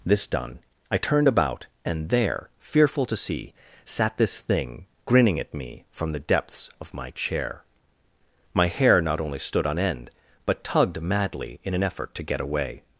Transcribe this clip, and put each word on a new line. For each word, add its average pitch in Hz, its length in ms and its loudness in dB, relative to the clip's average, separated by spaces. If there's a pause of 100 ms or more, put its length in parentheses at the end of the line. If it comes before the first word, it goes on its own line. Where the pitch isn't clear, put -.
This 101 220 2
done, 60 340 -6 (320)
I 107 60 0
turned 147 320 2
about, 85 400 2 (180)
and 80 240 -4
there, 104 420 0 (100)
fearful 151 460 2
to 113 100 -2
see, 62 360 -4 (340)
sat - 320 -2
this - 240 2
thing 71 440 -2 (200)
grinning 117 340 4
at - 140 -8
me 64 380 -10
from 80 200 -4
the 73 80 -4
depths - 480 -2 (120)
of - 140 -14
my 65 180 -10
chair. - 500 -6 (920)
My 87 140 6
hair 110 320 4
not 78 200 -2
only 71 180 -4
stood 80 280 -2
on 76 120 -2
end, 76 320 -2 (340)
but - 200 -2
tugged 95 360 0
madly 82 640 -4
in 92 100 -4
an 92 100 0
effort 78 320 -6
to 80 80 -8
get 73 160 -4
away. 71 440 -4 (160)